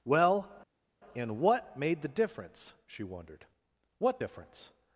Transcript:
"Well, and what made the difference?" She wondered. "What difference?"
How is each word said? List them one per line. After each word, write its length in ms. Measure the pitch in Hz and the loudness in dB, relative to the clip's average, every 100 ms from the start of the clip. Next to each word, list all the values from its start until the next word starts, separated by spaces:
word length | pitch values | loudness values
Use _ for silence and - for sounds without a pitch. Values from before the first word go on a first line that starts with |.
"Well, 480 | 120 151 175 202 190 - - _ _ _ - | 4 6 6 4 -2 -18 -20 _ _ _ -12
and 260 | 120 117 107 | -8 -6 2
what 380 | 175 240 - 131 | 4 2 -2 -4
made 240 | 151 165 | -2 -2
the 100 | 147 | -4
difference?" 640 | 135 220 - 87 - - - _ | -2 -2 -2 -14 -16 -18 -20 _
She 160 | - | -12
wondered. 420 | 98 92 82 78 - _ _ _ _ _ | -10 -10 -12 -20 -20 _ _ _ _ _
"What 200 | 240 254 | -2 0
difference?" 520 | 98 - 80 - - _ _ | -8 -8 -16 -18 -18 _ _